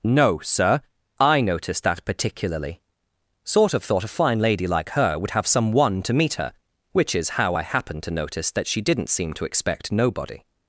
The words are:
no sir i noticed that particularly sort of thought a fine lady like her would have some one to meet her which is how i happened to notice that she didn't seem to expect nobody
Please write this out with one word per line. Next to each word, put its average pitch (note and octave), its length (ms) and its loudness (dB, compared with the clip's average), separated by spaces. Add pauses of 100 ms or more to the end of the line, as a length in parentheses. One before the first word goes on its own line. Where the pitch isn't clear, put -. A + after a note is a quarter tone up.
no A#2 360 4
sir G2+ 420 2 (380)
i C#3+ 220 6
noticed F2+ 420 -2
that E2+ 220 0
particularly E2 760 -4 (640)
sort G#3+ 300 2
of A2+ 100 -2
thought F#2+ 200 0
a A2+ 40 -8
fine B2 320 0
lady G#2+ 280 2
like E2 240 -2
her G2+ 280 2
would F#2+ 120 -4
have G#2+ 140 -2
some A2+ 260 2
one A2 320 4
to A#2 100 -2
meet D3+ 220 0
her C#2 180 -6 (380)
which - 240 2
is E2 140 -2
how F#2 260 0
i E2 80 -2
happened E2 420 -6
to E2+ 60 -8
notice D#2+ 420 -4
that - 160 -2
she A2 140 -2
didn't B2 280 0
seem D#2+ 240 -2
to - 120 -6
expect - 460 -4
nobody G#2 520 -2 (240)